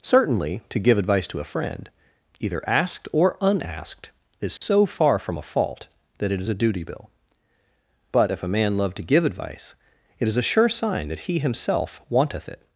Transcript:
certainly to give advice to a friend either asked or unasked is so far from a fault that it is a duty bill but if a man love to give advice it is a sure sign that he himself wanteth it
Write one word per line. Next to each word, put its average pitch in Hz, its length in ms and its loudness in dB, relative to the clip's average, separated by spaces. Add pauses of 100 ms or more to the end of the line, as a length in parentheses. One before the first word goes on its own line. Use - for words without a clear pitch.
certainly 110 680 2
to 117 100 -2
give 107 180 6
advice 98 300 2
to - 120 -6
a 73 40 -6
friend - 460 -6 (500)
either - 280 -4
asked 143 440 -2
or 170 280 2
unasked 165 680 -2 (300)
is 95 140 -2
so 202 320 2
far 143 340 2
from 87 180 -4
a 73 40 -8
fault - 460 -4 (320)
that 98 120 0
it 95 80 0
is 98 100 -4
a 110 60 -2
duty 98 300 0
bill - 260 -12 (1000)
but 110 200 4
if 92 120 -4
a 87 40 -4
man 104 300 2
love 98 180 0
to - 80 -8
give 147 220 4
advice - 500 -8 (440)
it 117 80 2
is 110 100 0
a 123 40 2
sure 226 280 2
sign 120 400 -2
that 80 120 -6
he 175 180 -2
himself 135 720 -2
wanteth 123 400 0
it - 140 -16 (140)